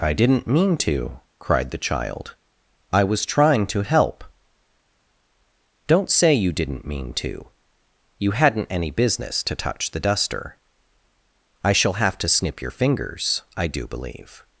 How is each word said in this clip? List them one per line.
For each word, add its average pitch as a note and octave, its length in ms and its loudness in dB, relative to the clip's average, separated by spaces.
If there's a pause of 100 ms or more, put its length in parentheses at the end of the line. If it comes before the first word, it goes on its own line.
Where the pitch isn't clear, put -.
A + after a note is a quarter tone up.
"I D#2 100 2
didn't B2+ 340 2
mean E3+ 300 2
to," B1 420 -2 (180)
cried C2 320 0
the - 80 -8
child; - 580 -6 (560)
"I G2+ 120 6
was G2+ 200 2
trying C#3+ 440 4
to G2+ 160 -2
help." A#2+ 400 2 (1600)
"Don't F3+ 240 4
say E3 240 4
you G2 180 2
didn't C#2 360 -4
mean C2+ 260 -6
to; - 380 -8 (680)
you G2+ 140 0
hadn't A2+ 400 2
any E2+ 180 -2
business - 540 -2
to - 120 -4
touch - 360 -6
the - 80 -6
duster. - 580 -2 (1040)
I G2+ 100 4
shall G2 200 2
have G2 240 0
to - 100 -4
snip - 360 -2
your C2 80 -6
fingers, - 720 -2 (120)
I F2 120 -2
do C#2 180 -4
believe." - 580 -12 (160)